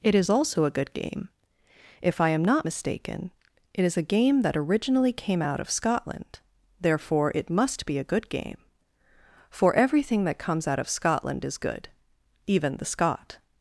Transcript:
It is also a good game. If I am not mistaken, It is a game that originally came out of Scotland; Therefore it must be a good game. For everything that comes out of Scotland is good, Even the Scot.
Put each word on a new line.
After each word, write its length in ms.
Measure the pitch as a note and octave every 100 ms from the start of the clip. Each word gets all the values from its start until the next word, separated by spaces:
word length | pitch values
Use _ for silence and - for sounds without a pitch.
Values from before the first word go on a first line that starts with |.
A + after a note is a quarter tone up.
It 120 | A3
is 140 | G3+ F3+
also 360 | A3+ D4+ -
a 60 | D3+
good 220 | C#3 C#3+
game. 360 | - - - F#3 _ _ _ _ _ - -
If 200 | F3+ -
I 80 | E3
am 140 | D#3
not 240 | F3 D4
mistaken, 680 | D#3+ - C#3 - - - F3+ _ _ _ _
It 120 | -
is 100 | F3+
a 200 | - D#3
game 260 | G#3 B3+ C#4
that 160 | F3+ D3+
originally 560 | D3 G#3+ C4 C4 B3+
came 300 | A#3+ - F3+
out 180 | D3 C#3+
of 80 | -
Scotland; 720 | - E3+ E3 - - - - _ _ _ _
Therefore 500 | E3+ D#3 - D#3 D3
it 160 | C#3+ -
must 340 | E3+ C4 -
be 140 | - C#3
a 100 | C3
good 220 | D3+ -
game. 260 | - - - _ _ _ _ _ _ _ - _
For 240 | - F3+
everything 500 | - C4 D4+ C#4+ G#3+
that 140 | F#3 -
comes 280 | - D#3+ D#3
out 120 | C3+
of 100 | -
Scotland 560 | - E3+ D#3 C3+ C3+
is 120 | C3+ -
good, 320 | - - - _ _ _ _ _
Even 320 | - F#3+ D3 -
the 80 |
Scot. 540 | - - E3+ - - - _ _